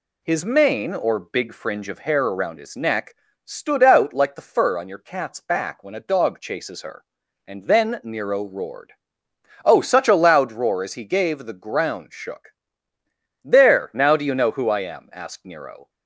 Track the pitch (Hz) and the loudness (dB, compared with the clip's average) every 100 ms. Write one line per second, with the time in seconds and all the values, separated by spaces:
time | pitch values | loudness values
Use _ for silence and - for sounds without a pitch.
0 | _ _ - 160 180 277 285 117 104 190 | _ _ -4 -4 0 2 2 0 -6 -4
1 | 113 110 92 123 113 110 117 104 98 92 | -2 -2 -2 -4 -4 -8 -6 -6 -8 -10
2 | 151 147 123 92 87 82 71 117 156 110 | -4 -2 0 -2 -4 -6 -16 -6 -4 -4
3 | - _ _ _ - - - 277 262 240 | -6 _ _ _ -18 -12 -6 4 6 6
4 | - 127 139 - - - 131 87 95 98 | 4 0 -2 -2 -6 -2 0 -2 -8 -14
5 | - 185 156 - - 170 95 - 98 110 | -12 -12 -10 -14 -6 -4 -4 -10 -14 -14
6 | - 190 151 87 - 95 - 90 71 - | -2 0 0 -2 -10 -10 -8 -14 -14 -16
7 | _ _ _ _ - 101 101 220 220 240 | _ _ _ _ -18 -14 0 0 0 -6
8 | 117 110 101 101 101 95 85 53 50 _ | -8 -8 -4 -6 -6 -8 -10 -10 -20 _
9 | _ _ _ _ _ - - 233 - 254 | _ _ _ _ _ -2 4 4 4 2
10 | - 170 170 156 131 110 120 92 95 - | 4 6 6 6 2 -2 -2 -2 -6 -10
11 | 101 190 175 147 113 92 107 131 160 104 | -4 -2 -2 -4 -10 -12 -4 -2 -2 -6
12 | 78 - - - - _ _ _ _ _ | -12 -16 -14 -14 -18 _ _ _ _ _
13 | _ _ _ _ 135 247 262 120 71 117 | _ _ _ _ 4 6 8 4 0 0
14 | 143 151 143 131 117 135 117 104 92 73 | 2 2 0 0 0 0 -2 -2 -4 -10
15 | 60 90 85 - 92 80 67 53 71 _ | _ -12 -12 -12 -16 -14 -16 -18 -20 _